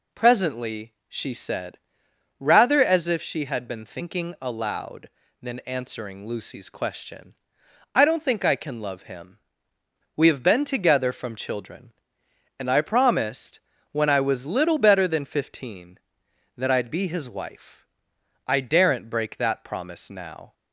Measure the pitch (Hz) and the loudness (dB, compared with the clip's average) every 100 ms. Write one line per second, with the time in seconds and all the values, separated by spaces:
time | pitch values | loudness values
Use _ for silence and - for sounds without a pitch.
0 | _ - 233 233 180 117 117 107 113 _ | _ 4 6 6 2 -2 -6 -6 -10 _
1 | _ - 143 120 - 101 90 - _ _ | _ -6 -6 -6 -4 -4 -6 -14 _ _
2 | _ _ _ _ 139 175 240 294 220 185 | _ _ _ _ 4 6 6 4 4 2
3 | 160 170 - 160 131 135 120 113 110 135 | 2 -4 -2 -6 -4 -4 -4 -10 -8 -10
4 | 170 185 170 170 127 113 110 90 - - | -6 -6 -6 -6 -8 -4 -4 -4 -8 -14
5 | - _ _ _ 123 120 - 127 123 - | -18 _ _ _ -10 -10 -6 -8 -6 -8
6 | 104 98 107 117 - 107 92 - 113 - | -8 -10 -6 -6 -6 -12 -16 -6 -6 -6
7 | - 95 90 _ _ _ _ _ _ 226 | -12 -14 -18 _ _ _ _ _ _ 2
8 | 294 330 285 220 170 139 156 120 101 95 | 4 2 -2 0 0 0 -4 -8 -8 -8
9 | - 90 90 98 _ _ _ _ _ _ | -12 -14 -14 _ _ _ _ _ _ _
10 | _ - 165 139 127 240 285 254 175 143 | _ 2 2 4 2 2 0 0 2 4
11 | 127 - 123 110 - 104 95 90 104 _ | 2 -4 -10 -8 -6 -6 -8 -18 -18 _
12 | _ _ _ _ _ _ 127 135 156 233 | _ _ _ _ _ _ 0 2 2 4
13 | 262 160 110 123 - - _ _ _ 147 | 4 4 -2 -4 -10 -14 _ _ _ 0
14 | 151 143 139 131 131 220 320 311 214 190 | 2 4 2 0 0 0 2 6 6 6
15 | 185 156 143 151 - - 127 95 87 - | 4 0 -2 -4 -4 -10 -10 -10 -16 -20
16 | _ _ _ _ _ - 131 127 120 156 | _ _ _ _ _ -4 0 0 0 -2
17 | 190 165 131 98 85 - - - _ _ | -2 -4 -6 -8 -10 -12 -20 -20 _ _
18 | _ _ _ _ - 139 127 160 185 123 | _ _ _ _ -2 -2 2 4 4 2
19 | 110 117 110 - 117 - - 98 90 87 | -2 -4 -4 -2 -2 -2 -6 -8 -6 -10
20 | - 95 85 80 92 _ _ | -10 -10 -10 -12 -18 _ _